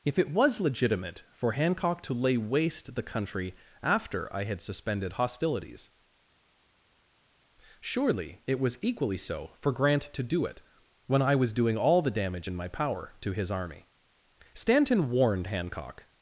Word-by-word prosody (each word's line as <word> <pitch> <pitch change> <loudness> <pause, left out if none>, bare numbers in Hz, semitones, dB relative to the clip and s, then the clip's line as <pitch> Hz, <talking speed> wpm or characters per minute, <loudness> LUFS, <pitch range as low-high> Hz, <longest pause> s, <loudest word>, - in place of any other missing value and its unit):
If 145 -1 -1
it 180 - +3
was 240 - +5
legitimate 110 - 0
for 120 -2 -1
Hancock 175 - +1
to - - -3
lay 130 +1 +2
waste 140 +8 0
the 120 - -3
country 95 -4 -5 0.3
after - - 0
I 100 0 -2
had 100 -3 -4
suspended 100 0 -3
hostilities, 125 +8 -2 1.9
surely 95 +6 -1
it 135 0 0
was 125 -2 0
equally 215 - -1
so - - -3
for 140 -2 0
Grant 145 +3 +3
to 135 - -3
do 120 - 0
it - - -11 0.5
when 135 +1 +4
I 140 +1 +5
was 125 -4 +3
doing 115 0 +2
all 170 +9 +6
the - - 0
damage 95 -5 -3
in 90 -2 -5
my 90 0 -6
power - - -4
to 100 - -3
his 100 0 -3
army. 90 -6 -6 0.7
Stanton 235 - +4
warned 110 -8 +3
Hancock 90 -3 -7
120 Hz, 155 wpm, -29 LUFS, 100-145 Hz, 1.9 s, all